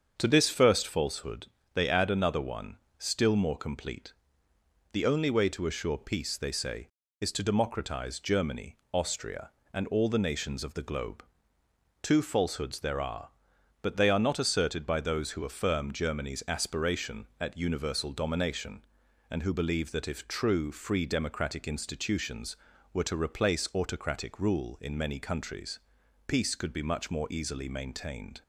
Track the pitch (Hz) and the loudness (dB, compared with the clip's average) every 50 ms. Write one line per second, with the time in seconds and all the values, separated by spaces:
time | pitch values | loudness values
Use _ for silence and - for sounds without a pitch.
0 | _ _ _ - - 117 135 156 143 - - - 131 120 95 - - - - 82 | _ _ _ 0 2 6 6 6 6 4 6 8 8 8 8 6 0 -2 0 0
1 | 73 69 - - - 65 57 - - - _ _ _ _ _ 90 87 67 82 92 | 0 0 -2 -6 -8 -8 -10 -10 -12 -18 _ _ _ _ _ 0 2 4 4 4
2 | 95 101 101 95 95 87 80 78 67 64 60 55 50 50 52 - _ _ _ _ | 4 4 4 4 2 2 2 0 -2 -2 -6 -8 -10 -12 -14 -18 _ _ _ _
3 | - - - - 117 110 107 101 95 80 73 - - 80 76 - - 69 60 - | -6 -6 0 4 4 6 6 6 4 2 0 -2 -4 -6 -6 -4 -6 -8 -8 -8
4 | _ - _ _ _ _ _ _ _ _ _ _ _ _ _ _ _ _ - 104 | _ -18 _ _ _ _ _ _ _ _ _ _ _ _ _ _ _ _ -2 2
5 | 82 113 143 156 156 147 120 113 101 95 - - 90 80 - - - 85 73 69 | 4 4 4 4 2 4 4 4 4 4 2 0 -2 -2 -2 -2 -2 -2 -2 -2
6 | - - - 80 71 - - - - 69 65 - - 67 57 57 57 _ _ _ | -2 -2 -2 -2 -2 -4 -6 -4 -4 -4 -4 -2 -4 -4 -6 -8 -10 _ _ _
7 | _ _ _ _ 104 - - - 101 110 104 107 110 - - - - - 76 65 | _ _ _ _ -6 -2 -2 0 0 2 4 2 2 2 -2 -6 -6 -4 -6 -6
8 | 64 64 64 - - - 101 98 87 76 62 57 50 - - _ _ _ - 90 | -6 -6 -8 -8 0 2 2 2 2 0 -4 -6 -10 -12 -16 _ _ _ -2 0
9 | 87 - - - - 52 50 50 - - _ _ _ _ - 98 98 - - 107 | 0 0 -4 -6 -6 -8 -8 -10 -10 -14 _ _ _ _ -4 -4 -2 2 2 2
10 | 113 113 113 113 98 82 73 - - 71 69 62 - 71 - 82 71 - 73 67 | 4 4 4 4 2 2 0 -2 -4 -4 -4 -6 -6 -6 -6 -6 -4 -2 -4 -4
11 | 60 52 50 - - _ _ _ _ _ _ _ _ _ _ _ _ _ _ _ | -4 -4 -8 -14 -18 _ _ _ _ _ _ _ _ _ _ _ _ _ _ _
12 | - - 151 156 147 - - 110 92 82 - - 73 65 - - - 73 69 69 | 2 4 4 4 4 4 2 2 2 2 0 -4 -4 -6 -6 -4 -4 -2 -2 -2
13 | 69 64 57 55 - - _ _ _ _ _ _ _ _ _ _ - 98 - 101 | -2 -2 -4 -8 -12 -16 _ _ _ _ _ _ _ _ _ _ -4 -4 2 4
14 | 104 101 98 101 110 131 143 - 135 - - 104 82 78 - 85 73 - 82 80 | 6 6 6 6 4 4 2 2 0 2 4 4 2 2 2 -2 -2 0 0 0
15 | 76 82 80 78 76 - - - - 69 - - - 95 82 76 71 69 69 - | 2 0 0 0 0 -2 -4 -6 -6 -6 -4 0 0 2 2 2 0 -4 -2 -2
16 | 85 80 78 73 69 69 67 - - - 82 - - - - 80 78 87 87 - | -2 0 0 -2 -4 -6 -6 -6 -4 -4 -2 -2 -2 -2 0 0 2 2 0 0
17 | - - - 55 53 - _ _ 87 76 - 165 87 85 82 71 78 73 69 - | -4 -8 -8 -10 -12 -16 _ _ -6 -6 -2 0 0 0 2 2 0 -2 -2 -2
18 | - 73 69 - 82 80 82 85 90 82 71 - - - 50 - _ _ _ _ | -4 -4 -2 -2 -2 0 2 2 0 0 -2 -4 -8 -10 -12 -14 _ _ _ _
19 | _ _ _ _ _ _ - 85 78 98 87 - 85 82 85 82 80 - - 78 | _ _ _ _ _ _ -4 -2 0 0 0 2 2 2 2 0 0 -2 -4 -4
20 | - 80 71 - - - - - - 113 101 85 76 73 71 - - - 104 95 | -4 -4 -8 -8 -8 -8 -4 0 2 4 4 4 2 -2 -6 -10 -4 0 0 0
21 | 85 76 85 82 78 73 - - 80 73 - 76 - 78 76 - - - - - | 2 2 0 0 0 -2 -2 -2 -2 -2 -2 -6 -6 -4 -6 -4 -6 -8 -8 -6
22 | - - 104 - - - 64 55 58 - - _ - - - - _ _ - 90 | -2 0 0 0 -2 -4 -6 -8 -8 -10 -12 _ -18 -20 -20 -20 _ _ -2 -2
23 | 85 - 90 80 80 78 - - 110 101 87 80 - - - 95 87 - 90 - | 0 0 0 0 -2 -2 0 2 2 2 2 2 -2 -2 -2 -2 -2 -2 -4 -4
24 | - 82 71 - - 62 - - 98 104 95 78 64 58 64 - - 69 73 76 | -2 -4 -4 -4 -6 -12 -6 0 2 2 2 2 0 -4 -10 -8 -6 -4 -2 -2
25 | 78 73 71 67 - - 90 78 - - - 50 - - - - _ _ _ _ | -2 -2 -2 -4 -4 -2 -4 -4 -2 -6 -10 -10 -8 -10 -12 -12 _ _ _ _
26 | _ _ _ _ _ - - 131 - - - - - 82 - 80 73 76 85 - | _ _ _ _ _ 0 2 2 2 2 -2 -2 -4 -4 -2 -2 0 0 -2 -2
27 | - - 87 78 78 - 78 82 78 - 73 67 69 67 65 65 67 65 64 - | -2 -4 -2 -2 -2 -2 -2 -4 -4 -4 -4 -6 -6 -6 -6 -6 -6 -6 -8 -8
28 | - 80 67 57 50 50 50 - _ | -8 -8 -8 -8 -10 -12 -14 -18 _